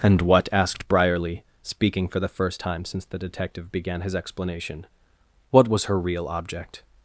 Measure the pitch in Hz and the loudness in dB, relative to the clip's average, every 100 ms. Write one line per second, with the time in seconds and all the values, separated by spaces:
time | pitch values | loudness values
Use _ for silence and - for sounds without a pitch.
0 | 104 92 87 92 - 98 90 - - 95 | 6 4 6 4 6 0 0 -4 0 4
1 | 90 87 85 85 _ _ - - 104 95 | 4 2 -2 -6 _ _ -16 0 0 0
2 | 90 95 92 - 92 - 90 85 92 95 | -2 -2 -4 -2 -4 -2 -6 -6 -6 -10
3 | - 92 92 - 90 - 87 92 87 87 | -8 -10 -10 -6 -8 -8 -6 -6 -4 -6
4 | 92 90 - - 90 85 - 78 - _ | -4 -4 -6 -6 -6 -6 -10 -12 -16 _
5 | _ _ _ _ _ 131 117 107 - 98 | _ _ _ _ _ 4 6 0 0 0
6 | 87 87 80 82 82 82 82 - _ _ | 0 -2 -4 -6 -6 -10 -12 -18 _ _